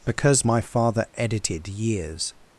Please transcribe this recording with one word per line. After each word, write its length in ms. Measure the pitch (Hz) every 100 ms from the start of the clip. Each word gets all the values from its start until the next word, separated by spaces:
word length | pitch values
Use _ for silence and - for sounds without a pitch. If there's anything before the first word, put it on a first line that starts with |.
"Because 440 | - - 147 139 113
my 160 | 117
father 460 | - 120 117 110 -
edited 540 | - 117 107 - 82 85
years. 640 | 98 113 104 78 80 - - -